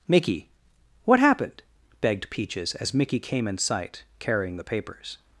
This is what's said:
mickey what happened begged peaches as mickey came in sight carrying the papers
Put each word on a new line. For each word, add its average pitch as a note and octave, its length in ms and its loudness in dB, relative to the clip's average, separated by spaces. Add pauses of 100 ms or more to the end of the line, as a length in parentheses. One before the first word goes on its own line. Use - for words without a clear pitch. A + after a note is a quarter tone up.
mickey E3+ 420 2 (560)
what A#3+ 140 6
happened - 420 2 (400)
begged G#2+ 300 0
peaches F#2+ 440 -6
as - 180 -6
mickey C3 260 0
came B2 280 -4
in F#2+ 120 -4
sight - 440 -4 (140)
carrying G2 380 -2
the F2 80 -8
papers - 560 -8 (200)